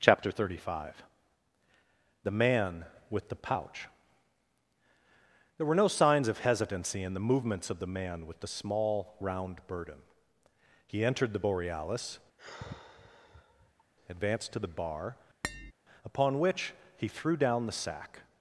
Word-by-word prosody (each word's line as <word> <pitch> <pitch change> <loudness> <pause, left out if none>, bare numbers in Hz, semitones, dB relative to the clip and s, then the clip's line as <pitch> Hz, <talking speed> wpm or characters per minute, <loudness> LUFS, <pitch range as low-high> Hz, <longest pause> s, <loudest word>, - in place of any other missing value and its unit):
CHAPTER - - +8
thirty - - -3
five - - -5 1.3
THE 100 - -1
MAN 105 -7 +3 0.3
WITH - - -3
THE - - -5
POUCH - - -4 1.7
There 160 - +1
were 155 +1 +4
no 205 +1 +8
signs 150 - +7
of 110 - 0
hesitancy 100 -5 +1
in 95 0 -4
the 95 - -4
movements 115 -4 +1
of - - -3
the - - -5
man 90 -3 -6
with 85 - -14
the - - -9
small 105 0 -1
round 95 -2 -4
burden. 90 -2 -9 0.8
He 105 +2 -2
entered 125 -1 +3
the 105 - -2
Borealis, 90 -5 -2 1.9
advanced 105 +5 -2
to 120 - -4
the 100 - -4
bar, 80 -2 -6 0.9
upon 140 0 +2
which 185 +3 +2 0.2
he 110 - -2
threw 160 +9 0
down 120 -5 +3
the 105 - -5
sack. - - -6
105 Hz, 130 wpm, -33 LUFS, 95-125 Hz, 1.9 s, CHAPTER